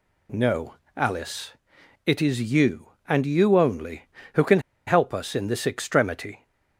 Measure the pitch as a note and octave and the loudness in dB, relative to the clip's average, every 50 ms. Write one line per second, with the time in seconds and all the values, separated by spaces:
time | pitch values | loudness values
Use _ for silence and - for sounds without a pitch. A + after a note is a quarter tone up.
0 | _ _ _ _ _ - G2+ G#2+ B2 A#2+ F#2+ E2 D#2+ - - _ _ _ _ - | _ _ _ _ _ -10 -4 0 0 0 0 0 -4 -10 -14 _ _ _ _ -2
1 | C#3+ A2+ F#2+ E2 E2 - - - - - _ _ _ _ _ _ - _ _ _ | -2 -2 -2 -4 -8 -10 -12 -14 -14 -16 _ _ _ _ _ _ -20 _ _ _
2 | _ - D3+ - D#3 C#3+ C3 A#2+ A#2+ G#2+ B2+ D3+ D3 A#2 D#2+ D2+ - _ _ _ | _ -2 -2 0 0 -2 -2 -2 -4 0 2 2 2 2 2 -4 -16 _ _ _
3 | _ - D#3+ C#3 C3+ C#3+ D3 E3 G3 G#3+ G3 F3+ E3 C3 F#2+ D#2 D#2+ E2+ E2 - | _ -2 -2 0 0 0 2 2 4 4 6 4 4 2 0 -4 -10 -12 -14 -14
4 | _ _ _ - - - _ - D3+ - G3 F3+ - _ _ _ _ - F3 F3 | _ _ _ -20 -20 -4 _ -2 4 4 4 2 2 _ _ _ _ 2 2 2
5 | C3+ - - F#2+ - - - B2 G2 G#2 A#2+ - - C#3 B2+ - - - - D3 | 2 2 -6 -10 -10 -6 -6 -6 -4 -4 -6 -4 -4 -6 -6 -6 -12 0 2 2
6 | A2+ F#2 E2+ - - G2+ G2 _ _ _ _ _ _ _ _ | 2 2 -4 -8 -12 -16 -16 _ _ _ _ _ _ _ _